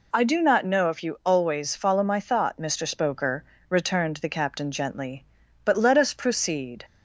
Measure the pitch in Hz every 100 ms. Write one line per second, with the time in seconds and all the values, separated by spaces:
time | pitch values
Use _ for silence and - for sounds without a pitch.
0 | _ 233 240 330 320 233 185 190 170 160
1 | 165 - 185 185 170 147 143 - 196 190
2 | 202 202 - 233 165 - 156 - 160 -
3 | 156 135 135 135 - _ _ 180 170 185
4 | 165 151 156 160 143 - 147 135 139 -
5 | 135 135 _ _ _ _ - 202 233 269
6 | 277 - 254 226 - 151 127 120 - _